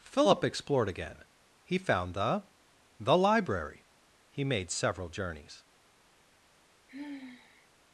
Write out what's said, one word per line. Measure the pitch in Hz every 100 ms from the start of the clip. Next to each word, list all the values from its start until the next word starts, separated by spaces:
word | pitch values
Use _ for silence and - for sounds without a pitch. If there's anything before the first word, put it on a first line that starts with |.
Philip | - 262 294 -
explored | 127 - - 139 101
again. | - 80 - - _ _ _
He | - 180
found | - 101 90
the | 92 110 196 - _ _ _ _ _
the | 104 170
library. | 196 226 165 95 73 - _ _ _ _ _
He | -
made | 139 117 90
several | - 123 95 90
journeys. | 92 92 78 69 - _ _ _ _ _ _ _ _ _ _ _ _ _ 262 294 277 254 247 - _ _ _ _